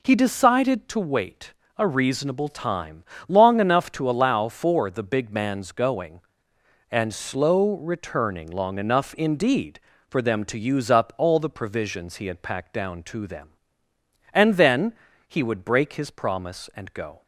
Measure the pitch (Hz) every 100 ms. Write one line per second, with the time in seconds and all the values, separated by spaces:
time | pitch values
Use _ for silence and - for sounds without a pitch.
0 | - 247 262 - 254 254 262 262 - 226
1 | 170 131 92 _ - _ _ - 202 131
2 | 127 131 139 131 147 - 117 95 80 80
3 | _ - - 190 233 233 190 175 - -
4 | 131 120 131 113 113 - 165 170 101 92
5 | 98 131 113 107 104 98 92 - 127 110
6 | 85 87 _ _ _ _ _ _ _ 117
7 | 113 101 - 139 151 185 202 196 156 170
8 | - 147 110 90 80 90 92 98 104 127
9 | - - 156 147 220 262 - - _ _
10 | _ 135 120 107 101 117 117 139 117 120
11 | - - 165 160 151 - 113 113 104 98
12 | 87 - 98 90 - 95 - 113 95 87
13 | 82 113 101 82 78 _ _ _ _ _
14 | _ _ _ 180 214 185 147 123 214 -
15 | _ _ _ 170 117 101 90 123 147 -
16 | 147 - 113 95 90 90 - - 92 -
17 | 78 78